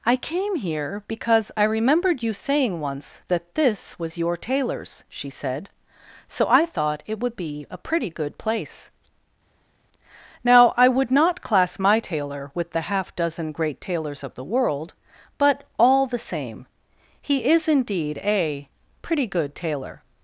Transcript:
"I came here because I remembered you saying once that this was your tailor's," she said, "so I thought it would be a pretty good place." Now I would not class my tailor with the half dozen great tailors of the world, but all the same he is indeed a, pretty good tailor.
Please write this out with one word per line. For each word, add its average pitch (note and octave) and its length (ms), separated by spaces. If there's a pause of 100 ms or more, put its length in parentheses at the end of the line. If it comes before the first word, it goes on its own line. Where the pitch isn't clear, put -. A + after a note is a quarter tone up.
"I B3 120
came F#4 400
here F3 520
because A3+ 480
I G#3+ 80
remembered B3 600
you A3+ 100
saying B3+ 460
once C#3 480
that - 260
this - 460
was E3 180
your E3+ 180
tailor's," G#3 760
she - 200
said, C#3 400 (580)
"so - 220
I C4+ 160
thought D3+ 400
it G#3+ 140
would A#3+ 160
be D3+ 340
a F#3 80
pretty C#4+ 320
good D3 300
place." - 500 (1500)
Now B3 320
I B3+ 140
would C4 220
not D4+ 320
class F#3 340
my G3+ 220
tailor C#3+ 560
with F3 200
the E3 80
half F#3 340
dozen E3 380
great D#3 280
tailors D#3 420
of C3+ 120
the B2+ 100
world, E3+ 480 (460)
but C#4+ 240 (160)
all C4+ 260
the A#3 140
same B2+ 480 (520)
he C#4 300
is D#4+ 180
indeed G3 520
a, D#3+ 500 (320)
pretty D4 240
good D#3 300
tailor. C3+ 480 (200)